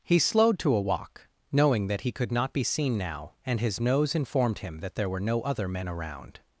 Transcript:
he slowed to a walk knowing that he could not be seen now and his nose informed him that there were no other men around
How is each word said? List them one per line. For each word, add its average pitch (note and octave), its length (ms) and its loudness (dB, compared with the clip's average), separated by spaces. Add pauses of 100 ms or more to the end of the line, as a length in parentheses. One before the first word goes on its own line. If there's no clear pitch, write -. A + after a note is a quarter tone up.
he F3 160 4
slowed A3 400 4
to C#3 160 4
a G#2 60 4
walk - 460 -4 (240)
knowing C3+ 360 4
that G2+ 140 -2
he B2 100 -2
could A2+ 200 -4
not A#2+ 220 -2
be C3+ 100 0
seen C3 340 0
now D#2+ 360 -6 (120)
and B2 140 0
his A2 200 -2
nose C3 340 2
informed B2+ 460 0
him E2 200 -8
that F#2 160 -8
there G2+ 140 -2
were F#2 100 -2
no A2+ 220 0
other C3 260 -2
men F#2 200 -4
around D#2 540 -8 (180)